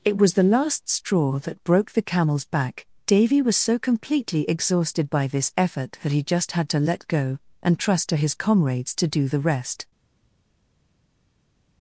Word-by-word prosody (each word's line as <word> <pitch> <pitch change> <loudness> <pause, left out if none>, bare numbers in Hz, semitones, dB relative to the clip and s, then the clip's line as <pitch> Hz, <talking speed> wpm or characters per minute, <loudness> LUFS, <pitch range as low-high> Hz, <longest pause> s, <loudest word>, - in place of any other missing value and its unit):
It 205 -1 +1
was 200 -3 +5
the 190 -1 +4
last 280 +7 +1
straw 145 -8 0
that 165 +4 -10
broke 185 +5 +2
the 225 - +1
camel's 165 -8 0
back; 135 -5 -4 0.2
Davy 230 +7 +4
was 235 -7 +2
so 230 0 +3
completely 240 - -1
exhausted 165 -2 0
by 140 -3 0
this 135 -1 -2
effort 160 -8 -2
that 150 - -3
he 145 0 +1
just 175 +4 -1
had 170 -4 -2
to 150 - +1
let 165 +4 -2
go, 135 -4 -2 0.2
and 175 -1 +2
trust 185 -4 0
to 170 - +1
his 150 -1 0
comrades 140 -12 0
to 175 - +1
do 150 -2 0
the 145 +2 -1
rest. 140 -4 -2
170 Hz, 170 wpm, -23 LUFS, 145-200 Hz, 0.2 s, was